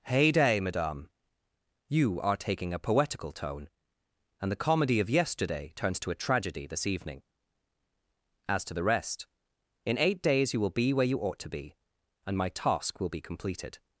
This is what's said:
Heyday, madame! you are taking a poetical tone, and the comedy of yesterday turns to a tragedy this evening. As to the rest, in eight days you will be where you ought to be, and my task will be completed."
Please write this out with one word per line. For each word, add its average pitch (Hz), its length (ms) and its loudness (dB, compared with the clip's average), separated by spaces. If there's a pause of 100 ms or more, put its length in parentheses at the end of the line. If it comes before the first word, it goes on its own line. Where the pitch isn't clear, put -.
Heyday, 139 560 4
madame! 82 500 -2 (760)
you 135 340 2
are 101 160 2
taking 90 360 -2
a 87 60 -4
poetical 117 540 0
tone, 73 340 -8 (760)
and 98 80 -2
the 101 60 0
comedy 143 460 2
of 98 80 0
yesterday 98 680 -2
turns 92 240 -2
to - 100 -4
a 85 60 -2
tragedy 92 500 -2
this 78 220 -4
evening. 82 340 -4 (1300)
As 98 180 0
to - 80 -10
the 85 100 -2
rest, - 440 0 (580)
in 117 120 0
eight 180 240 0
days 135 320 2
you 117 80 2
will 101 80 2
be 120 240 2
where 131 120 4
you 127 140 0
ought 98 200 -2
to - 100 -10
be, 73 260 -8 (500)
and 98 120 -2
my 92 100 0
task - 540 -2
will 90 80 -2
be 82 100 -6
completed." 85 600 -8 (220)